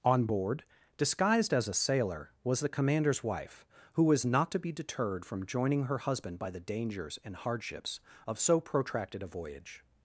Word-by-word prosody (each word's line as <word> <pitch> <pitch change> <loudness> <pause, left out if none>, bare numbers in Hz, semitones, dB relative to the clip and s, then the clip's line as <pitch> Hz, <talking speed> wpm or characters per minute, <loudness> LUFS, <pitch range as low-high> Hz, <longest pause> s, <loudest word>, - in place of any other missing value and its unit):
On 125 -1 +6
board, 110 - -1 0.3
disguised 190 +10 +4
as 115 -4 +3
a 100 - -3
sailor, 95 - +1
was 125 0 +1
the 145 - 0
commander's 145 0 +2
wife, - - -5 0.3
who 165 - +5
was 150 -6 +6
not 135 +7 +3
to 195 - 0
be 170 -1 -5
deterred 105 - -4
from 95 -1 -7
joining 135 +5 +1
her 135 +1 -1
husband 125 -9 -3
by 95 - -6
the 90 - -10
dangers 100 -4 -5
and 100 -4 -10
hardships 120 +2 -5 0.3
of 110 -1 -5
so 165 +7 +6
protracted 120 - -2
a - - -6
voyage. 85 -3 -11
125 Hz, 180 wpm, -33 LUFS, 100-145 Hz, 0.3 s, On